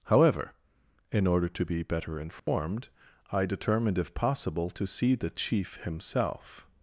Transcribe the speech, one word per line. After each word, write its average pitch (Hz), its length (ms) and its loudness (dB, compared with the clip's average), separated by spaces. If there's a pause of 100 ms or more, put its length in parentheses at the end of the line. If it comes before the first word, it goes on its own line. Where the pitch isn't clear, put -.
However, 120 480 4 (580)
in 98 160 4
order 87 220 4
to 87 160 -2
be 85 200 0
better 80 360 -4
informed, 87 680 -4 (420)
I 95 140 2
determined, 107 520 0
if 87 160 -2
possible, 90 580 0
to - 160 -4
see 127 280 2
the 95 140 -4
chief - 480 -4
himself. - 880 -6 (160)